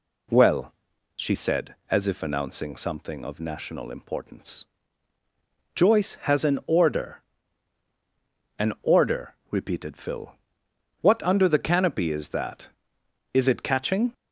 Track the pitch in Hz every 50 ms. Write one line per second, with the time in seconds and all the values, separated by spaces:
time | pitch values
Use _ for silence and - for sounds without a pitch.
0 | _ _ _ _ _ _ 117 123 120 98 78 69 65 - _ _ _ _ _ _
1 | _ _ _ - - - 101 - - - 76 67 - - - _ _ _ - 104
2 | 98 98 92 - - 76 73 71 71 67 - - 80 73 71 - - 87 80 73
3 | _ - 78 71 62 67 76 80 82 80 78 76 - - 80 69 60 60 62 -
4 | _ - 80 73 - - 58 - _ - - - - _ _ _ _ _ _ _
5 | _ _ _ _ _ _ _ _ _ _ _ _ _ _ _ - 170 202 226 214
6 | 196 - - - - - 143 135 151 147 139 131 _ - 160 175 175 151 - 78
7 | 64 - - - _ _ _ _ _ _ _ _ _ _ _ _ _ _ _ _
8 | _ _ _ _ _ _ _ _ _ _ _ - 110 110 - _ - 156 170 185
9 | 147 107 82 64 62 - _ _ _ _ - 98 - - 90 82 - 78 71 -
10 | - - 71 55 52 - - _ _ _ _ _ _ _ _ _ _ _ _ _
11 | - 180 226 - - 175 190 196 190 175 151 143 - - 170 180 190 170 - -
12 | 90 80 76 76 76 - - 78 67 58 - - - - _ _ _ _ _ _
13 | _ _ _ _ _ _ - 131 123 131 123 - - - 135 131 - - 190 202
14 | 233 240 - _ _ _